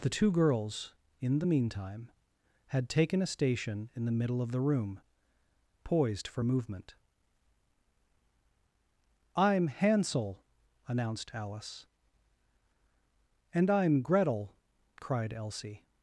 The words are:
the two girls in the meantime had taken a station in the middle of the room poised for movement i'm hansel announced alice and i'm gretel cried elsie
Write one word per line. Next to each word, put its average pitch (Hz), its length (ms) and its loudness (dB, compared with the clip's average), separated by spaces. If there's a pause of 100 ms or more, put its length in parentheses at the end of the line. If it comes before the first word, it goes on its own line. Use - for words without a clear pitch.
the 135 80 0
two 214 220 2
girls 131 640 0 (240)
in 131 180 2
the 160 80 0
meantime 113 680 -2 (580)
had 131 200 -2
taken 165 320 2
a 190 60 0
station 117 680 -2
in 117 120 -4
the 117 120 0
middle 120 220 0
of 120 100 -2
the 127 100 -2
room 120 420 -2 (840)
poised 131 420 0
for - 160 -6
movement 117 540 -2 (2500)
i'm 190 320 4
hansel 143 760 0 (420)
announced 117 480 -4
alice 107 540 -12 (1600)
and 175 160 2
i'm 180 340 4
gretel 143 520 0 (460)
cried 113 320 -4
elsie 107 560 -12 (140)